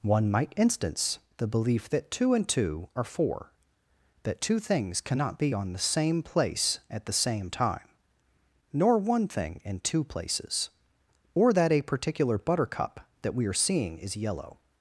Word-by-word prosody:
One 105 0 +3
might 125 +9 +1
instance 235 +3 +2 0.2
the 115 - -2
belief 115 +1 0
that 150 - -1
two 250 +1 +2
and 220 -5 +2
two 85 -8 -1
are - - -1
four, - - -3 0.7
that - - -4
two 220 +2 +2
things 165 - 0
cannot 140 +1 -2
be 145 -4 +1
on 100 -4 -4
the 95 - -8
same 160 - +2
place 155 - +1
at - - -9
the - - -6
same 105 -7 +1
time, - - -2 0.8
nor 220 +10 +5
one 225 0 +2
thing 85 - -6
in 100 -3 -7
two 160 - 0
places, - - -2 0.7
or 235 +7 +7
that 165 -4 +5
a 150 - +5
particular 140 -3 -1
buttercup 155 - -2 0.2
that - - -3
we 120 -3 0
are 95 - -2
seeing 100 - +2
is 100 +2 -7
yellow. 105 -4 -6
135 Hz, 165 wpm, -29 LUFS, 105-170 Hz, 0.8 s, or